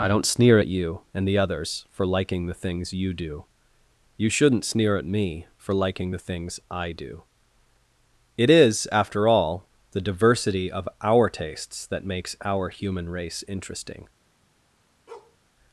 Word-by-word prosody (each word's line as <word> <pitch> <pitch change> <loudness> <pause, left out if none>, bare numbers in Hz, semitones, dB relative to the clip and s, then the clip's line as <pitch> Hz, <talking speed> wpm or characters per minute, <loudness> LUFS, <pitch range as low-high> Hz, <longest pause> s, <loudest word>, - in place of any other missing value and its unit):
I 95 - +2
don't 105 +2 +2
sneer 120 -2 +7
at 105 - +3
you 90 -2 -4
and 95 0 -2
the 100 +1 +2
others 95 -1 -2
for 100 - -3
liking 95 -1 -2
the 90 - -6
things 90 0 -7
you 95 0 -3
do. 80 -4 -9 0.7
You 110 +2 +1
shouldn't 125 -3 +4
sneer 110 -2 +1
at 95 - -3
me 90 -3 -4
for 100 -3 -4
liking 95 -1 -2
the 90 - -7
things 90 -1 -8
I 90 -1 -6
do. 80 - -14 1.1
It 120 - +3
is, 150 -9 +8
after 105 0 +1
all, 95 -5 +3 0.3
the 100 - -2
diversity 100 -1 +2
of 95 0 -7
our 110 +1 +5
tastes - - -9
that - - -6
makes 90 -2 -6
our 95 -2 -1
human 90 -4 -7
race 85 -2 -7
interesting." 95 -3 -10
95 Hz, 155 wpm, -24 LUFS, 90-105 Hz, 1.1 s, is